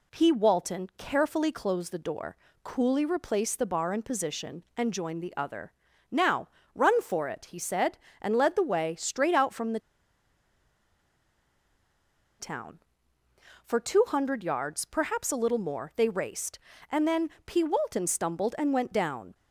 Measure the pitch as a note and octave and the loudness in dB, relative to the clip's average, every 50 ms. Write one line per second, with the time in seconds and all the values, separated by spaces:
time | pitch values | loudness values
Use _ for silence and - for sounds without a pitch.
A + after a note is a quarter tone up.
0 | _ _ - - D#4+ E4 D#4 G#3+ G3+ A3 F#3+ F3 - - F3+ F3+ F#3 - _ - | _ _ 0 4 4 6 6 6 6 6 6 4 0 -4 -6 -6 -6 -10 _ -16
1 | - - C#4 C#4+ D4+ - - D#4+ D#4 D#4 - - - G3+ F#3 F3+ G#3 - - E3+ | -8 0 2 2 2 4 2 0 0 0 -2 -2 -2 0 0 0 -2 -6 -8 -6
2 | D3+ E3+ D3+ - - D#2+ - _ _ - _ _ _ - - C4+ A#3+ B3 C4 C#4+ | -4 -6 -6 -6 -8 -10 -12 _ _ -20 _ _ _ -8 -2 0 2 2 4 2
3 | D4+ D4+ F4+ E4+ - - A3+ G3+ A3 - - - B3 F#3+ F#3 E3 E3 F3 G3 A3+ | 2 0 -2 -4 -2 -2 0 0 0 -2 -2 -2 -2 0 0 0 0 0 -2 -4
4 | A3+ - C4 F#3+ E3+ D3+ - - - - - E3+ - _ _ A#3+ A#3+ A#3 F3+ F#3+ | -4 -4 -6 -4 -4 -4 -6 -6 -10 -10 -12 -14 -16 _ _ -2 -2 -2 -2 -2
5 | E3+ D#3+ D#3+ E3+ E3+ F3+ - - C#3+ C#3 A#2 G2 E2+ - _ _ _ _ _ _ | -4 -4 -4 -6 -8 -6 -6 -6 -6 -6 -6 -10 -10 -12 _ _ _ _ _ _
6 | _ _ - C#4+ F#4 E4 F3 B2 - _ _ _ _ _ _ - - F4+ A#4 A#4 | _ _ 0 2 2 2 2 0 -4 _ _ _ _ _ _ 2 2 4 4 2
7 | - - G3 D#3+ D3 C3+ G2+ - - - - F3 - - F#3 F3+ A#3 D#4+ - _ | 0 0 -2 -2 -2 -4 -6 -10 -12 -16 -12 -10 -6 -4 0 0 0 0 -2 _
8 | _ - - _ - G#3 A3 A#3 C4+ E4 F4 G#4+ F#4+ C4+ F#3+ E3 D#3+ D#3+ E3 - | _ -20 -18 _ -2 0 2 4 4 4 4 2 2 2 0 0 0 -2 -4 -4
9 | - - - - C4+ E4 - C#4 C4+ C4+ - - A#3 A3+ A3+ A3 _ _ _ _ | -6 -6 -2 0 0 4 4 2 2 2 -2 -6 -4 -4 -4 -6 _ _ _ _
10 | _ _ _ _ _ _ _ _ _ _ _ _ _ _ _ _ _ _ _ _ | _ _ _ _ _ _ _ _ _ _ _ _ _ _ _ _ _ _ _ _
11 | _ _ _ _ _ _ _ _ _ _ _ _ _ _ _ _ _ _ _ _ | _ _ _ _ _ _ _ _ _ _ _ _ _ _ _ _ _ _ _ _
12 | _ _ _ _ _ _ _ _ - - D#3+ A#2+ A2+ D#2 - E3+ _ _ _ _ | _ _ _ _ _ _ _ _ -10 -10 -8 -8 -10 -12 -16 -20 _ _ _ _
13 | _ _ _ _ _ _ _ _ _ - - - _ - - A#3 - - - G4 | _ _ _ _ _ _ _ _ _ -20 -20 -20 _ -2 -2 -2 -2 4 6 6
14 | B4 - - C#4+ C#4 C4 C#4 A3+ F3+ E3 C#3+ B2 C3+ D3 D#3 - - _ - D#4+ | 6 6 2 0 0 0 -2 -2 -2 -2 -2 0 -2 -4 -4 -6 -10 _ -2 -2
15 | D4+ - G#4+ A#4 - - D4 B3 A3+ A#3 A#3+ A#3 F#3+ D#3 C#3+ A#2+ B2 D#3 _ - | 0 0 -2 -4 -2 -2 -2 0 2 2 2 0 -2 -4 -4 -6 -8 -6 _ 0
16 | A3+ A3+ F#3 F#3 D3+ A2 - - - - - - _ - - - - _ C4+ D4+ | 0 2 2 -2 -4 -4 -6 -8 -10 -10 -10 -14 _ -20 -20 -20 -10 _ 0 2
17 | D4+ D#4+ E4 E4 E4 D4+ - - _ - - F4 E4 D4 F4 C#5+ D#5 B4 - G3+ | 2 4 2 2 0 -2 -4 -14 _ -2 0 2 2 4 2 2 2 2 0 -2
18 | F3+ F3 - - F3+ E3+ E3+ E3 F#3+ A#3 - - D4+ C#4+ C4+ B3+ B3 B3 - G#3+ | -2 0 -2 -2 -2 -2 -2 0 -2 -2 0 0 0 2 2 2 0 0 0 0
19 | F3+ D#3 C#3 A#2 G2 F2+ - _ _ _ | 0 0 -2 -6 -10 -14 -20 _ _ _